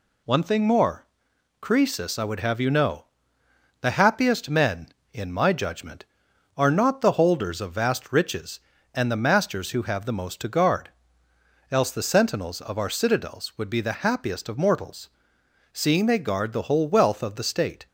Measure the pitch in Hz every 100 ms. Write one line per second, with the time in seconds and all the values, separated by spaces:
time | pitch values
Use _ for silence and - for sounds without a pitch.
0 | _ _ - 135 170 214 214 233 117 -
1 | _ _ _ _ _ _ - 240 277 -
2 | 87 - 107 107 117 117 127 147 135 76
3 | _ _ _ _ _ _ _ _ 123 143
4 | 202 226 254 233 - 151 135 85 80 _
5 | _ 117 92 90 165 170 92 82 - -
6 | - _ _ _ _ - 139 165 254 269
7 | 214 - 170 165 92 85 98 92 117 127
8 | - 147 180 95 - - _ _ _ 131
9 | 123 110 127 202 - 98 92 123 113 101
10 | 107 113 107 - 113 160 180 107 - _
11 | _ _ _ _ _ _ _ 131 127 -
12 | - 185 226 113 87 90 - 107 101 -
13 | 233 220 - 92 - - 104 117 110 -
14 | 208 247 - 90 - 113 190 175 92 -
15 | - _ _ _ _ _ _ - 151 165
16 | 220 226 131 95 110 113 - 147 151 214
17 | 214 214 110 104 - - 131 - -